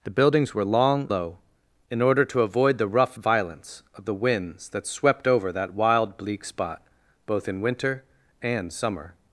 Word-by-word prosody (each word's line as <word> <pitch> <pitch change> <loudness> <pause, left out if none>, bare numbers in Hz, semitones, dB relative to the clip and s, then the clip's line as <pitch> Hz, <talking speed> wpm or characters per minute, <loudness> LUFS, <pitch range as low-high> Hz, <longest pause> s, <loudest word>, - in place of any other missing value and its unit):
The - - -9
buildings 140 +3 +4
were 105 -1 0
long 130 +5 +3
low, 85 -4 -4 0.5
in 120 0 -3
order 135 +3 +5
to 125 -1 -1
avoid 125 +4 +3
the - - +1
rough 125 +4 +2
violence 105 - -2
of - - -19
the 110 - -2
winds 100 -6 -2
that - - -7
swept - - +1
over 120 -8 +3
that 95 -1 -5
wild, 110 -2 +2
bleak 100 +1 -7
spot, - - -6 0.4
both 100 -2 -3
in 95 0 -4
winter 130 +3 -2 0.4
and 115 -8 -3
summer. 90 -4 -5
110 Hz, 175 wpm, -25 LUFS, 95-125 Hz, 0.5 s, order